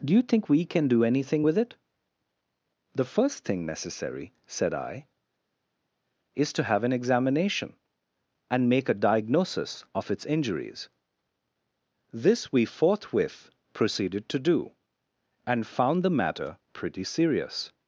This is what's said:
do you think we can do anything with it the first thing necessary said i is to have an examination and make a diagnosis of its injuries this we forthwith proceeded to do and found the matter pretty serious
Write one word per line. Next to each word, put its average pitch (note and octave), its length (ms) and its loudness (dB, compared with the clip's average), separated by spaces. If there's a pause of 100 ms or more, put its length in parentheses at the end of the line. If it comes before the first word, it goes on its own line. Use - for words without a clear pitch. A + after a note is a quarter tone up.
do C#3+ 100 2
you A#3+ 100 6
think A3 260 0
we D#3 160 4
can D#3 220 0
do A#2 160 4
anything C3+ 400 2
with D#3 160 2
it A#3 180 -2 (1200)
the B2+ 160 0
first C4+ 320 0
thing F2+ 220 -2
necessary D#2 680 -8 (160)
said E2+ 260 -2
i D2 340 -8 (1300)
is D3 200 -2
to D3+ 100 0
have G#2+ 180 2
an B2 100 0
examination C3 840 0 (760)
and B2+ 180 2
make C3 200 2
a G2+ 120 0
diagnosis A2 920 0
of - 160 -6
its G2+ 140 -4
injuries G#2 640 -4 (1300)
this D3 380 2
we B2 120 4
forthwith - 840 0 (240)
proceeded G2+ 560 -2
to C#3 100 -2
do C3+ 320 -2 (760)
and A#2 200 -2
found D3 360 0
the F3+ 140 0
matter D#2+ 400 -2 (160)
pretty F2+ 320 -8
serious B2+ 680 -2 (140)